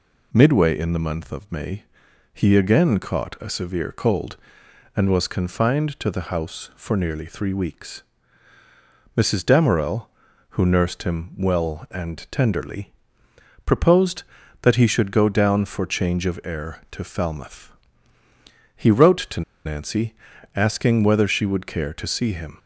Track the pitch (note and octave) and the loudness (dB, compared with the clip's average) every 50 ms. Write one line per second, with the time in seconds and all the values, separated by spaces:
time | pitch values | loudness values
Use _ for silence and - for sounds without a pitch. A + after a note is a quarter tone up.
0 | _ _ _ _ _ _ - A#2 C3+ D#3 D3 G#2 E2+ E2 D#2 - E2 E2 E2+ E2 | _ _ _ _ _ _ 6 6 6 8 8 4 4 4 2 0 -2 -2 -2 -2
1 | D#2+ D#2+ D#2 E2 D#2+ - D#2 C#2+ - _ E2+ D2+ D2 D#2+ F#2 G#2 _ _ _ _ | -2 -4 -4 -6 -8 -10 -12 -12 -10 _ -10 -8 -6 -8 -10 -10 _ _ _ _
2 | _ _ _ _ _ _ _ - - G2+ G2+ G2+ F#2+ F#2+ G#2+ C#3+ F3+ D#3+ A2+ F#2 | _ _ _ _ _ _ _ 0 2 4 4 4 4 4 4 4 4 2 0 -2
3 | - - F#2 D2+ A1 - - - - G#2 - - F#2+ F2 F#2 F2 D2+ - - - | -2 -4 -6 -6 -6 -6 -12 -14 -12 -10 -8 -8 -8 -6 -4 -4 -4 -6 -8 -2
4 | - A#2+ G2+ E2 - A2+ - _ _ _ _ _ _ _ _ _ _ _ _ - | 0 0 0 0 -4 -8 -12 _ _ _ _ _ _ _ _ _ _ _ _ 0
5 | G2 G2 F#2+ F2+ - - - F#2 F2+ F2 - - A2+ A#2+ C3+ D3 D3+ D3+ C#3+ _ | 2 2 2 2 0 -2 -4 -4 -4 -4 -2 0 0 0 2 0 -2 -4 -6 _
6 | - G#2+ E2+ F#2 E2 - F#2 E2 D#2+ D#2+ - - - - _ _ - - A2+ G2 | -6 -4 -4 -4 -6 -4 -4 -4 -4 -6 -10 -16 -16 -18 _ _ -4 -4 -2 -2
7 | F2+ E2 D#2 D#2 D#2+ E2 - - G#2 G2 F#2+ G2 F#2 D#2+ - _ - - - - | 0 -2 -4 -6 -10 -12 -8 -6 -4 -4 -2 -2 -4 -4 -6 _ -18 -18 -18 -18
8 | _ _ _ _ _ _ _ _ _ _ _ - _ _ _ _ _ _ _ _ | _ _ _ _ _ _ _ _ _ _ _ -20 _ _ _ _ _ _ _ _
9 | _ - _ - G#2+ - - F#2+ - - B2+ D#3 E3 C3 F#2 D#2 D2+ D2+ F#2 A#2 | _ -6 _ 0 0 0 0 -2 2 4 4 4 4 2 2 0 0 -2 -4 -6
10 | - _ _ _ _ _ _ _ _ _ - - F#2 F2+ F2+ F2+ F2 F2 - _ | -8 _ _ _ _ _ _ _ _ _ -2 0 2 4 4 4 2 2 -2 _
11 | - F#2 E2+ E2 D#2+ E2+ E2+ F2+ F#2+ F#2+ F2+ F2 E2 D#2+ D2+ D2+ - _ - F#2 | -6 -4 -4 -4 -8 -10 -8 -4 -2 0 0 0 0 -2 -6 -8 -12 _ -10 -8
12 | E2+ E2+ E2 - - _ - - C3 A2+ F#2 D#2+ C2 - - F#2+ G2 _ _ _ | -8 -8 -10 -12 -14 _ -2 0 0 0 0 -2 -4 -6 -10 -10 -12 _ _ _
13 | _ _ _ _ _ _ _ _ _ _ _ - _ - B2 - - E3 F3 F#3 | _ _ _ _ _ _ _ _ _ _ _ -10 _ 0 0 4 6 6 6 6
14 | F#3+ F3+ - - - _ - - - - - _ - B2 A#2 B2 A#2+ G#2+ - - | 4 0 -2 -10 -16 _ -20 -20 -20 -20 -20 _ 2 2 4 4 2 4 4 0
15 | G#2+ G2 G2+ A2 G#2+ G#2+ G2+ G#2+ G#2 G2+ G2+ G2+ G2+ - - - F#2 F2 - - | 0 2 2 2 2 4 2 2 2 2 2 0 0 -2 -4 -6 -6 -6 -4 -2
16 | F#2+ F2 F2 F2+ F2 F#2 E2+ F2 - F2+ E2 D#2 D2+ D#2+ - - - _ - - | -2 0 0 0 -2 -2 -4 -4 -8 -8 -8 -8 -8 -10 -12 -14 -18 _ -12 -12
17 | F2+ - - - F2+ E2 D#2 D2 B1 - - - - - - _ _ _ _ _ | -12 -8 -4 -4 -4 -4 -4 -8 -12 -16 -18 -20 -20 -20 -20 _ _ _ _ _
18 | _ _ _ _ _ _ _ _ _ - _ _ _ _ _ _ - A#2 G#2 A2 | _ _ _ _ _ _ _ _ _ -20 _ _ _ _ _ _ 2 4 6 8
19 | D3+ F3+ F#3 F#3 - - - F2 E2+ _ _ _ _ D#2+ D2+ D2 D2 - - G#2 | 6 6 6 2 -4 -8 -8 -8 -8 _ _ _ _ -8 -8 -8 -10 -6 -4 -4
20 | A2+ A2 _ _ - - - - - _ _ G2 G2+ G#2+ - - - B2 A#2 A2+ | -4 -4 _ _ -20 -20 -20 -20 -20 _ _ 0 0 0 0 0 0 2 2 4
21 | G#2 G#2 G#2+ G#2+ G#2+ G2 - - A2 G2 G2 F#2 F2+ - - F2 D2+ C#2+ D#2+ - | 4 4 4 4 2 0 0 -2 -2 -2 -2 -4 -6 -6 -6 -6 -6 -6 -6 -10
22 | - - - - B2 A2+ F#2 D#2+ D#2 C#2+ C#2 - _ | -10 -8 -6 -4 -4 -4 -4 -6 -8 -12 -14 -18 _